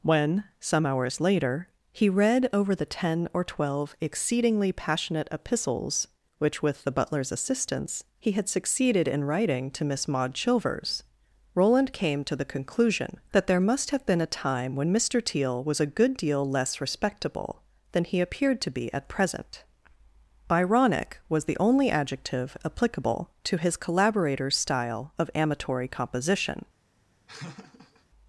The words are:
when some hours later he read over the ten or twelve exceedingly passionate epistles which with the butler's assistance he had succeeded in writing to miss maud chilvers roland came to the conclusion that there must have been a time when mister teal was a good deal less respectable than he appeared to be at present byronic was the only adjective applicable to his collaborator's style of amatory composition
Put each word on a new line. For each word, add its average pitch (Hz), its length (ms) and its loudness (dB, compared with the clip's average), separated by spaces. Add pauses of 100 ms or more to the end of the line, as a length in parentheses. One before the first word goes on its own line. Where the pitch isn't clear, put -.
when 160 420 2 (140)
some 160 260 0
hours 131 360 -2
later 156 460 0 (240)
he 208 180 4
read 220 440 4
over 202 200 2
the 170 120 -2
ten 165 480 -2
or 180 100 0
twelve 143 580 -4
exceedingly 214 720 0
passionate - 600 -4
epistles - 760 -4 (320)
which 151 240 0
with 147 200 -2
the 139 80 -2
butler's 135 400 -2
assistance - 720 -4 (160)
he 220 120 0
had 196 180 -2
succeeded 196 580 2
in 143 180 0
writing 143 440 0
to 151 160 -4
miss 139 220 -2
maud 131 260 -2
chilvers - 680 -2 (500)
roland 247 380 4
came 147 320 -2
to - 120 -4
the 139 100 -4
conclusion - 760 0 (120)
that 190 160 4
there 180 120 4
must 220 300 2
have 277 160 -2
been 175 160 2
a 160 40 0
time 131 500 -4
when 147 160 2
mister 226 280 2
teal 131 420 0
was 151 200 0
a 151 40 4
good 247 300 2
deal 139 340 0
less 131 300 0
respectable - 840 -4 (300)
than 175 140 2
he 180 160 0
appeared 262 400 0
to 170 80 -2
be 120 240 -6
at - 160 -6
present - 540 -2 (840)
byronic 185 800 2
was 156 160 2
the - 160 -2
only 254 300 4
adjective 135 720 -2
applicable - 680 -2 (120)
to 185 140 -2
his 170 180 0
collaborator's 170 800 0
style 120 600 -4
of 160 160 0
amatory 139 560 0
composition 135 720 -2 (1700)